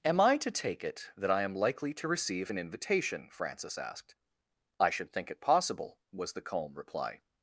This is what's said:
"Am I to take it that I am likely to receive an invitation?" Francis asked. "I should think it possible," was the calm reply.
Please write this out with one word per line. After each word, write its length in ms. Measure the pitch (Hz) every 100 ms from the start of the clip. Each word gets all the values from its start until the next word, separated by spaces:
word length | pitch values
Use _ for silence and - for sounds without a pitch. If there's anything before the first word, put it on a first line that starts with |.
"Am 160 | 151 180
I 180 | 214 294
to 120 | 247
take 340 | - 117 87
it 280 | 80 - -
that 140 | - 95
I 140 | 95
am 100 | 98
likely 400 | 95 107 - 147
to 140 | 147 160
receive 440 | 170 - 92 92
an 80 | 98
invitation?" 720 | 85 - - 190 - 80 -
Francis 440 | - 76 65 - -
asked. 380 | 62 - - _ _ _ _ _ _ _
"I 120 | 90
should 200 | - 90
think 180 | 101 85
it 120 | -
possible," 580 | - 170 175 85 - _ _
was 220 | 95 90
the 120 | - -
calm 280 | 92 76
reply. 460 | 69 - 78 60 50 _ _